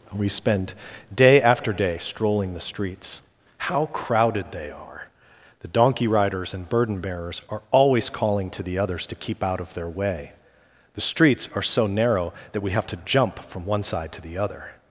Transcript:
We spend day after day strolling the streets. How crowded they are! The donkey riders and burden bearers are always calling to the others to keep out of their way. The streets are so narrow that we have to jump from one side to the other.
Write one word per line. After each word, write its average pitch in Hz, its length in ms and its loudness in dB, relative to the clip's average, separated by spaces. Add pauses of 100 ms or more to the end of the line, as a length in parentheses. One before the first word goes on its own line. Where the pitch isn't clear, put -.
(120)
We 101 140 0
spend 101 460 0 (420)
day 131 260 8
after 120 300 4
day 90 280 0
strolling 104 540 -2
the 85 60 -8
streets. - 640 -6 (360)
How 156 300 -2
crowded 110 640 0
they 76 200 -10
are! - 380 -16 (520)
The - 60 -14
donkey 120 400 4
riders 101 460 2
and 92 140 -8
burden 113 320 0
bearers 87 500 -8
are 107 120 -8 (100)
always 135 380 4
calling 101 420 0
to 95 120 -10
the 90 140 -2
others 92 300 -2
to - 80 -8
keep - 280 -6
out 92 180 -2
of 87 120 -12
their 85 160 -6
way. 85 440 -4 (600)
The 104 60 -8
streets - 540 2
are 104 60 -2
so 110 260 0
narrow 101 460 0 (180)
that 104 100 -4
we 98 100 -2
have 107 160 0
to 101 180 -8
jump 120 440 0
from 87 160 -10
one 104 180 0
side 82 300 -4
to - 80 -14
the 82 160 -10
other. 95 340 -6 (180)